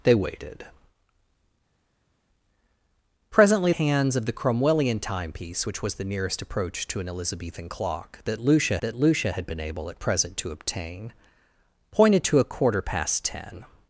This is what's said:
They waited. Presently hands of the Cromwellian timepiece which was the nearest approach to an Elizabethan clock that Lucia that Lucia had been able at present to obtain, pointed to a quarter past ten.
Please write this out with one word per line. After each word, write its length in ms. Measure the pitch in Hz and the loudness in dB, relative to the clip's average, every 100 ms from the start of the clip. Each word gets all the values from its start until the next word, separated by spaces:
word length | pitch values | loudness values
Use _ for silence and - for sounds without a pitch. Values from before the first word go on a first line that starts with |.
They 120 | - | 6
waited. 500 | 117 90 - - - - - _ _ _ _ _ _ _ _ _ _ _ _ _ _ _ _ _ _ _ _ _ _ _ _ _ | 6 4 -6 -14 -14 -20 -20 _ _ _ _ _ _ _ _ _ _ _ _ _ _ _ _ _ _ _ _ _ _ _ _ _
Presently 420 | - 202 208 180 | 6 6 6 2
hands 460 | 170 151 143 135 | 2 2 2 2
of 100 | 127 | 0
the 80 | 110 | -4
Cromwellian 680 | - 135 117 139 160 131 110 | -2 0 2 2 2 2 -2
timepiece 680 | - 95 85 - 85 - | -4 -6 -6 -8 -10 -6
which 160 | - - | -6 -4
was 140 | 104 | -6
the 80 | - | -4
nearest 380 | 98 98 95 - | -6 -4 -4 -4
approach 460 | - 107 95 - - | -6 -4 -4 -6 -8
to 120 | 104 | -6
an 80 | 90 | -6
Elizabethan 640 | 90 87 85 85 - 85 | -6 -6 -6 -10 -10 -12
clock 500 | - 92 80 - - | -6 -4 -4 -8 -10
that 160 | - 107 | -6 0
Lucia 380 | 123 151 - 90 | 4 4 4 -2
that 160 | 110 117 | -2 2
Lucia 360 | 151 151 101 | 2 2 -2
had 140 | 90 85 | -4 -6
been 140 | 80 | -6
able 300 | 78 80 80 | -6 -6 -8
at 100 | - | -6
present 360 | - 92 87 - | -2 0 -2 -6
to 120 | 85 | -8
obtain, 640 | 76 - 95 85 90 113 - _ _ _ _ _ _ _ | -8 -8 -8 -8 -12 -14 -18 _ _ _ _ _ _ _
pointed 320 | - 214 196 | 4 6 6
to 140 | - 147 | 4 2
a 60 | |
quarter 360 | 123 - 127 101 | 2 0 0 0
past 440 | - 90 76 - | -4 -4 -2 -4
ten. 420 | - 82 - 92 - _ | -6 -8 -12 -16 -18 _